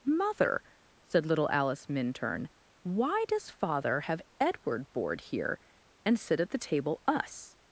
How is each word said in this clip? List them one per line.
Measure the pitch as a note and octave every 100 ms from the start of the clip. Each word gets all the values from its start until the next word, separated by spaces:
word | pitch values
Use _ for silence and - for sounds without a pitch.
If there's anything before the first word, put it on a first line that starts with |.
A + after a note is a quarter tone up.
"Mother," | C4+ D#4+ G4+ G#4 - - - - _ _
said | _ E3+
little | D#3 D#3 C#3+
Alice | C#3+ C#3 C#3+ -
Minturn, | C#3 B2 B2+ A2+ F2+ D#3 - _ _
"why | F3+ F#3 C4+ G#4 A4+
does | G#4+ -
father | - F3 C#3+ B2+ C3+
have | - E3 - _
Edward | D#4 - - A#2 C3+
board | B2+ F2 E2+
here, | - A2+ D2+ - - _ _ _
and | G3+ A#3
sit | - D#3
at | F3
the | C4+
table | - D3 C#3 D#3+ -
us?" | D#4 - - - - _